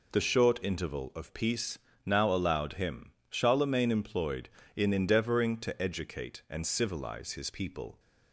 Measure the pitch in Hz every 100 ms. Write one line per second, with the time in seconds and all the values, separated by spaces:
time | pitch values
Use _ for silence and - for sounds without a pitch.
0 | _ 104 - 127 120 120 95 85 85 69
1 | 65 80 78 - 113 117 - - _ _
2 | - 101 107 92 87 78 73 - 90 62
3 | - _ _ - 120 139 143 127 120 110
4 | 101 92 78 65 - - - - 104 98
5 | 92 107 113 120 117 113 - - 92 85
6 | 76 - 62 - _ 80 80 - 113 82
7 | 58 57 62 - 69 - 95 - 60 -
8 | _ _ _